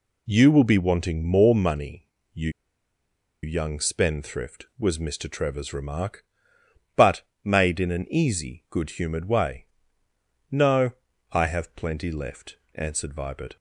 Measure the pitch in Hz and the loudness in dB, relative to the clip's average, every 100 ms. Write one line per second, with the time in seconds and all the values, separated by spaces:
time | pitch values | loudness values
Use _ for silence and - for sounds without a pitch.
0 | _ _ - 104 139 151 117 101 87 87 | _ _ 0 6 8 8 6 4 4 0
1 | 87 80 82 95 113 113 90 73 69 60 | 0 -4 2 6 6 6 0 -2 -8 -14
2 | _ _ _ 80 80 - _ _ _ _ | _ _ _ -6 -6 -6 _ _ _ _
3 | _ _ _ _ 78 82 78 76 - - | _ _ _ _ -6 -6 -4 -4 -6 0
4 | 90 76 - 69 62 - - - 107 80 | -2 -2 -8 -10 -10 -14 -20 -4 -2 -2
5 | 80 - 76 - 78 71 71 71 71 73 | -8 -8 -12 -6 -6 -6 -10 -10 -8 -6
6 | 95 - _ _ _ _ _ _ _ - | -8 -10 _ _ _ _ _ _ _ 4
7 | 107 - _ _ 101 98 92 87 87 87 | 4 4 _ _ 0 2 2 2 -2 -2
8 | - 160 156 90 67 - _ 92 78 - | -2 0 0 -2 -8 -14 _ -6 -6 -6
9 | 82 80 90 113 80 64 _ _ _ _ | -4 -4 -2 -2 -2 -6 _ _ _ _
10 | _ _ _ _ _ 135 143 135 127 - | _ _ _ _ _ 2 2 4 0 -4
11 | _ _ _ 85 82 85 82 - 85 80 | _ _ _ -2 0 -2 -6 -8 -6 -4
12 | 87 78 64 - - - _ - 78 76 | -6 -6 -10 -12 -20 -20 _ -8 -6 -6
13 | 76 73 67 67 67 - | -8 -8 -10 -10 -14 -14